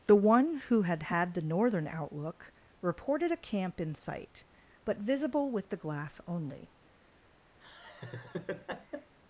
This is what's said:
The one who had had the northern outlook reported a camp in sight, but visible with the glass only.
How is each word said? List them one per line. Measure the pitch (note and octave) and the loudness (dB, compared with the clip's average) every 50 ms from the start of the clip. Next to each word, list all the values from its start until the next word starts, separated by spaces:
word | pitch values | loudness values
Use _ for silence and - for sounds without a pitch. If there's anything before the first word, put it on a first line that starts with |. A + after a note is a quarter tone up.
| _ | _
The | - G#3 | 8 8
one | G#3 G3 G#3+ A3 B3 C4+ E4 E4 C4+ - | 8 10 8 8 8 6 4 0 -4 0
who | - A#3+ A3 | 2 2 4
had | F#3+ E3+ E3+ D#3 | 4 2 0 -2
had | D#3 - F3 E3+ F3 F3 F3 | -2 0 0 2 2 0 -2
the | F3+ | -4
northern | D#3+ D#3 D#3+ F#3 A3+ B3 G#3+ F3 D3+ | -2 0 2 2 2 2 2 0 -2
outlook | - - E3 D3 - - D3 D3 D#3+ - - - - _ - - - - - | -2 -4 -6 -8 -6 -6 -8 -8 -8 -8 -10 -20 -20 _ -20 -20 -20 -16 -4
reported | - F3 E3+ - - - C#4+ D4+ E4+ E4+ | -2 -2 -2 -2 -2 0 0 0 2 0
a | E4 | -2
camp | - - - - G3+ F#3 F3+ - - | -4 -4 -4 -2 -2 -2 -4 -4 -4
in | E3+ D#3 D3 | -6 -6 -6
sight, | - - - C#3+ - - - _ - - _ - - - - - - - | -8 -8 -10 -8 -8 -10 -14 _ -20 -20 _ -20 -20 -20 -20 -20 -8 -4
but | A3 - | -4 -2
visible | - G#3 A3 C4+ C4+ D4+ C4+ A#3+ D4 C#4+ C#4 | -2 0 -2 0 0 0 0 0 0 0 0
with | A#3+ G3+ - - | -2 -4 -4 -4
the | G#3 | -8
glass | F3 - D#3 D3+ D3 D3 D3 - - - | -6 -6 -6 -6 -6 -6 -10 -12 -14 -8
only. | - E3+ F3 D#3 C3+ B2 - - - - _ - - _ _ _ _ _ - _ - _ _ _ _ _ - - - - - - - - - - A#2+ - A#2+ - - - F3+ - - E3 - - - - - - - - C#4+ - - - - - | -6 -4 -4 -4 -6 -8 -10 -16 -20 -20 _ -20 -20 _ _ _ _ _ -20 _ -20 _ _ _ _ _ -20 -20 -20 -20 -20 -20 -20 -18 -16 -14 -12 -12 -14 -14 -10 -12 -10 -8 -8 -10 -10 -10 -12 -12 -12 -12 -14 -14 -14 -14 -18 -20 -20 -20